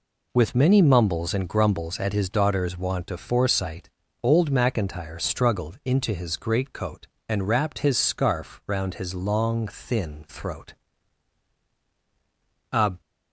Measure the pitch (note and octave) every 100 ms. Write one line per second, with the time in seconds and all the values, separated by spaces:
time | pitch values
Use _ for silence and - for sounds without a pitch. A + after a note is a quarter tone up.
0 | _ _ _ B2+ A2+ B2 D#3 G#3 D#3 C3
1 | G#2 E2 E2+ - F2+ G#2+ G#2+ F2+ E2 -
2 | G2+ G2+ F#2+ G#2 G2+ G2 F2+ F2+ F#2 F#2
3 | - F2 - B2 B2+ - E2 E2 _ _
4 | _ _ A#2+ D#3+ D#3 C3+ B2 A#2 G2 F#2
5 | D#2+ E2+ - - B2 G2+ D#2+ - B2+ C3
6 | - F2 F2 - - A2+ C3+ - F2 -
7 | - _ - G#2 F#2+ A#2+ D3+ - D3 B2
8 | - - B2+ D#2+ - - - G2 F#2+ -
9 | F2+ F2+ G2 G#2+ A2+ A2+ G#2+ - - A#2
10 | D#2+ D2+ - - F#2 D2+ - - _ _
11 | _ _ _ _ _ _ _ _ _ _
12 | _ _ _ _ _ _ _ B2 G#2+ F2+
13 | _ _ _